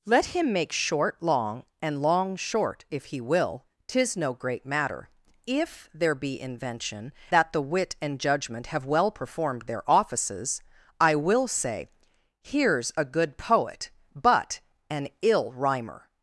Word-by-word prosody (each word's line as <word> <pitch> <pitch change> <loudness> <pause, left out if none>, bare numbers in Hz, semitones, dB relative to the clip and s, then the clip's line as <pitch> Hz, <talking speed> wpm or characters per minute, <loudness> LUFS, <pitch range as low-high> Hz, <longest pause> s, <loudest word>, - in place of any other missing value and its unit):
Let 245 - +5
him 340 -7 0
make 175 -7 0
short 160 -1 +1
long, 125 -8 0 0.2
and 150 -3 -3
long 185 +5 +2
short 210 +3 -2
if 145 -4 -7
he 140 -4 -8
will, 130 0 0 0.2
'tis 255 -3 +1
no 150 -7 -1
great 125 +1 -5
matter; 140 0 -2 0.4
if 300 +8 -3
there 160 -1 +2
be 135 -1 -6
invention, 120 -1 -7 0.2
that 165 -2 +5
the 160 - +1
wit 180 +6 -1
and 145 -3 -4
judgment 130 -4 -1
have 155 -4 -4
well 160 +9 +3
performed 150 - -5
their - - -8
offices, - - +2 0.4
I 160 -1 +7
will 205 - +3
say, - - -2 0.6
here's 180 - +2
a 155 - +2
good 145 +1 -1
poet, - - +1 0.2
but - - +4 0.3
an 145 -1 -4
ill 220 - +3
rhymer. 130 -3 -2
150 Hz, 150 wpm, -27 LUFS, 130-180 Hz, 0.6 s, I